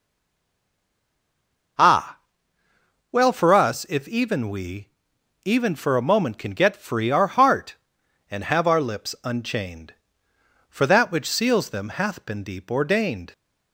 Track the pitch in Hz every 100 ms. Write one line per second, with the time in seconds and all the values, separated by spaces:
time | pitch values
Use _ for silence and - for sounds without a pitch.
0 | _ _ _ _ _ _ _ _ _ _
1 | _ _ _ _ _ _ _ - 175 104
2 | - - _ _ _ _ _ _ _ _
3 | _ 240 254 - 170 196 127 - - 147
4 | 139 226 240 170 110 101 90 98 101 _
5 | _ _ _ _ 185 247 233 147 147 127
6 | 131 214 143 104 104 98 190 - - 113
7 | 113 147 190 - 269 190 - - _ _
8 | _ _ _ 101 - 156 170 160 127 104
9 | - - 127 120 107 117 92 82 80 _
10 | _ _ _ _ _ _ _ - 139 202
11 | 226 170 - - 233 226 - 104 104 -
12 | 208 - - 104 98 92 - 123 151 208
13 | 208 104 85 _ _ _ _